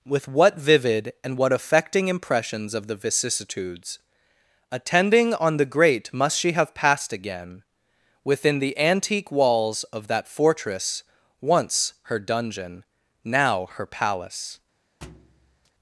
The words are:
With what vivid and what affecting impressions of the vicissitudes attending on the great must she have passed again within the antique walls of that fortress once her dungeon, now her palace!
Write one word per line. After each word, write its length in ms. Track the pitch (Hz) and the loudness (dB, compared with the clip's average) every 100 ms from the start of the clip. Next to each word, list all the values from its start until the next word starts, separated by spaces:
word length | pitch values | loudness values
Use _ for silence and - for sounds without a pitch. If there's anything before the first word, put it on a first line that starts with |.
With 220 | 127 139 139 | 0 -2 0
what 300 | 135 190 175 | 6 6 4
vivid 560 | 143 151 123 110 110 - | 4 4 6 0 -4 -10
and 140 | 131 131 | -8 0
what 160 | 131 | 2
affecting 540 | 127 - 160 160 196 190 | 2 4 2 4 -2 -2
impressions 680 | 180 - 123 - 110 107 | -4 0 -2 -2 -8 -6
of 140 | 110 104 | -8 -6
the 80 | |
vicissitudes 1040 | 101 113 - 123 - 101 - 92 87 - - _ _ _ _ _ _ _ | -6 -2 -2 -2 -4 -6 -8 -8 -10 -14 -16 _ _ _ _ _ _ _
attending 640 | 127 - 175 202 226 233 | -10 0 2 4 4 4
on 220 | 226 160 156 | 0 0 2
the 80 | |
great 460 | 143 135 165 117 - | 0 4 4 4 -4
must 260 | 127 143 - | -2 -2 0
she 140 | 175 | 0
have 200 | 165 156 | 0 -2
passed 400 | - 147 143 - | 0 2 2 -4
again 480 | 101 98 90 87 92 _ _ _ _ _ _ | -8 -8 -10 -14 -20 _ _ _ _ _ _
within 360 | 135 139 151 143 | -2 2 2 2
the 180 | 139 139 | -2 0
antique 520 | 156 190 - 208 - | 2 2 0 -4 -2
walls 520 | 139 131 113 110 110 - | 2 4 4 0 -4 -8
of 160 | 110 107 | -12 -4
that 220 | 110 - | -4 -4
fortress 760 | - 156 156 107 95 - - _ _ _ _ | 2 2 2 -4 -6 -6 -8 _ _ _ _
once 520 | 135 170 98 - - _ | 0 0 2 -2 -4 _
her 140 | - 113 | -6 -6
dungeon, 680 | 98 113 117 98 90 90 _ _ _ _ | -2 -4 -4 -8 -12 -14 _ _ _ _
now 440 | 113 131 135 98 92 | -2 2 2 0 -4
her 120 | - | -10
palace! 760 | 101 - 107 95 87 - - - _ _ _ _ - - _ _ _ _ _ _ | -10 -4 -4 -4 -8 -14 -14 -16 _ _ _ _ -20 -20 _ _ _ _ _ _